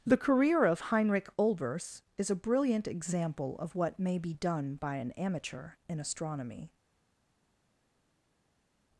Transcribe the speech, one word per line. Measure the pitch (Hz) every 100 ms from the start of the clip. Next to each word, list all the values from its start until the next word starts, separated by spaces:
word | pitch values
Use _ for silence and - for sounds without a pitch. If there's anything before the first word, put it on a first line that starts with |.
The | - 247
career | - 254 294 330
of | 202 170 -
Heinrich | 220 214 202 - -
Olbers | 214 185 127 160 - - _ -
is | 202
a |
brilliant | 190 220 254 277 220 -
example | 180 156 175 165 151 135 -
of | 160 180
what | 170 -
may | 185 180
be | 170
done | 160 180 165 139 139
by | 147 139
an | 123 -
amateur | 190 165 - 127 160 - -
in | 160
astronomy. | 143 - 160 147 120 110 160 _ _ _ _ _ _ _ _ _ _ _ _ _ _ _ _ _ _ _ _ _ _